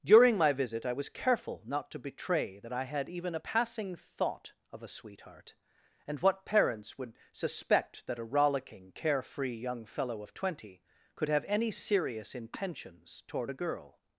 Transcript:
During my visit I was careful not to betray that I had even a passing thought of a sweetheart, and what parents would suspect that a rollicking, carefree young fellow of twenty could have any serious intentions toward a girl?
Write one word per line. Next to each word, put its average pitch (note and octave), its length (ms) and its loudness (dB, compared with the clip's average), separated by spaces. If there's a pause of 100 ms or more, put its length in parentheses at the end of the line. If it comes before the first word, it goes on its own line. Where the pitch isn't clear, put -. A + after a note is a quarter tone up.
During A3+ 320 10
my D#3+ 160 6
visit A#2+ 320 -2
I B2 100 -2
was C3+ 160 -2
careful A#2 540 -2
not C3+ 280 -6
to D3+ 80 -8
betray C3 600 -2
that A#2 140 -8
I C3 120 -2
had C#3 220 -4
even F3 280 -6
a D#3+ 40 -2
passing G3+ 600 -2
thought - 560 -4 (180)
of A2+ 120 -12
a G#2+ 60 -8
sweetheart, - 680 -10 (520)
and D3 140 -6
what F#3 240 2
parents C3+ 520 0
would A#2+ 200 -8 (160)
suspect - 720 0
that A#2+ 120 -4
a A#2 60 -6
rollicking, B2+ 680 0
carefree C3+ 600 -2
young A#2 300 -6
fellow A#2+ 380 -4
of G#2 140 -14
twenty A2+ 480 -6 (320)
could D3 140 -2
have D3+ 180 2
any G#3+ 240 2
serious C#3 640 0
intentions A2+ 920 -8
toward B2+ 240 -4
a C3+ 60 -6
girl? A#2+ 460 -6 (180)